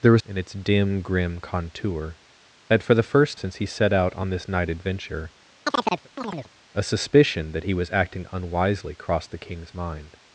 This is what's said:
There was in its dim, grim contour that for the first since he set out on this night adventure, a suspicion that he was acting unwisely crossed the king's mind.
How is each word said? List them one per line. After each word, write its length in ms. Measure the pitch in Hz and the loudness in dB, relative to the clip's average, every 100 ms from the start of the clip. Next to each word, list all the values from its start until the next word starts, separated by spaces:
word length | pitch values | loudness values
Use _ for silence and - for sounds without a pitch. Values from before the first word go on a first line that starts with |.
There 100 | 120 | 8
was 120 | 113 | 6
in 140 | - 95 | 4 -8
its 160 | 90 | -6
dim, 480 | 101 95 101 98 98 | -6 2 4 4 0
grim 380 | 90 92 87 87 | 0 0 0 -4
contour 800 | - 92 85 - 104 82 78 82 _ _ _ _ _ | -6 -6 -6 -6 -4 -4 -6 -12 _ _ _ _ _
that 140 | 110 | 2
for 100 | - | 6
the 100 | 113 | 2
first 360 | 110 139 147 - | 4 4 4 0
since 200 | 95 - | -10 -6
he 100 | 104 | -8
set 260 | - 104 | 2 4
out 220 | 98 92 | 4 2
on 160 | - 95 | -2 -4
this 180 | 92 - | -4 -2
night 220 | 92 85 | -2 -2
adventure, 640 | 85 92 95 - 78 80 _ _ _ - 247 226 226 - - 240 170 - _ _ | -2 -4 -6 -8 -10 -10 _ _ _ -4 -2 -2 -4 -8 -12 -8 -10 -12 _ _
a 80 | - | -6
suspicion 720 | - 107 - 143 143 95 80 | -2 -4 4 6 6 0 -4
that 100 | 80 | -6
he 100 | 98 | -2
was 180 | 92 90 | -2 0
acting 340 | 101 90 95 87 | 0 0 -4 -8
unwisely 640 | 92 90 87 95 101 82 78 | -8 -4 0 0 -2 -6 -10
crossed 340 | - 82 - | -4 -4 -4
the 80 | - | -14
king's 380 | - 85 82 | -12 -12 -12
mind. 420 | 90 87 78 76 - _ | -8 -8 -8 -14 -20 _